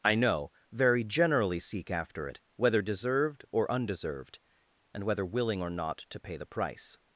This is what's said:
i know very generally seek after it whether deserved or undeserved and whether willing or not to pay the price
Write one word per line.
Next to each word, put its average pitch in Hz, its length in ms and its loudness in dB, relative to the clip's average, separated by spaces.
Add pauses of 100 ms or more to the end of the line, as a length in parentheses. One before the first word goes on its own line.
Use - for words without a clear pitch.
i 107 120 4
know 92 360 2 (200)
very 123 320 4
generally 110 560 2
seek 92 320 -6
after 82 360 -4
it 67 160 -10 (160)
whether 110 260 4
deserved 127 680 -2
or 110 200 2
undeserved 90 680 -4 (540)
and 101 120 -6
whether 101 200 0
willing 107 360 0
or 87 100 -2
not 82 280 -4 (120)
to - 80 -12
pay 87 180 -10
the 76 100 -10
price - 520 -6 (160)